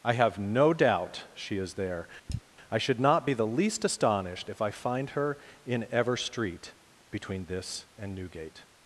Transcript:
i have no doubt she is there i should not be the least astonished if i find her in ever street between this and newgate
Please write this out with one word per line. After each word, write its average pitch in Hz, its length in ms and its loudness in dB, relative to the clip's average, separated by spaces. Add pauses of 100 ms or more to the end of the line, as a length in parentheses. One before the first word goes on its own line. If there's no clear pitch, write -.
i 120 100 2
have 113 260 4
no 120 340 4
doubt 110 520 4 (100)
she - 220 -6
is 95 180 -4
there 90 320 -4 (640)
i 110 60 0
should 117 240 2
not 143 260 4
be 139 80 2
the 110 140 2
least 175 380 0
astonished 98 640 0
if 98 120 -8
i 107 100 0
find 131 400 -4
her 143 280 -2 (260)
in 120 260 -2
ever 120 240 2
street 98 580 -4 (360)
between 95 380 -6
this 92 400 -8 (100)
and 98 180 -8
newgate 82 500 -12 (200)